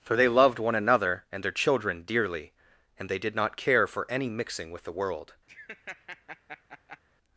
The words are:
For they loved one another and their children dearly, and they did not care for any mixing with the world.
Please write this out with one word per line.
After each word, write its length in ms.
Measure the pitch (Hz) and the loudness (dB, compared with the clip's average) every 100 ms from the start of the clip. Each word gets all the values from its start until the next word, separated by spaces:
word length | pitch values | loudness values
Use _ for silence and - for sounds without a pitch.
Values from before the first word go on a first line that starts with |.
For 140 | - | 0
they 120 | 113 127 | 2 4
loved 300 | 117 135 120 | 8 6 4
one 160 | 113 | -2
another 520 | 110 104 123 92 90 _ | 0 4 4 4 -2 _
and 120 | 98 | -6
their 80 | 98 | -6
children 500 | - - 131 104 85 | 0 2 2 0 -6
dearly, 520 | 87 117 101 85 76 _ _ _ _ _ | -2 0 0 -4 -10 _ _ _ _ _
and 100 | 98 | -6
they 120 | 95 | -4
did 160 | 110 | -2
not 200 | 110 104 | -2 -2
care 300 | - - 123 | -2 2 4
for 240 | 98 - - | 2 -2 -4
any 200 | 131 131 | -4 -4
mixing 420 | 110 117 - 82 | -4 -6 -8 -10
with 120 | 87 | -10
the 80 | - | -8
world. 440 | 85 98 80 73 - _ - - 214 - 180 - 180 - 147 _ 151 _ 139 _ 147 _ _ _ | -4 -4 -4 -10 -20 _ -20 -20 -18 -16 -18 -18 -20 -18 -20 _ -20 _ -20 _ -20 _ _ _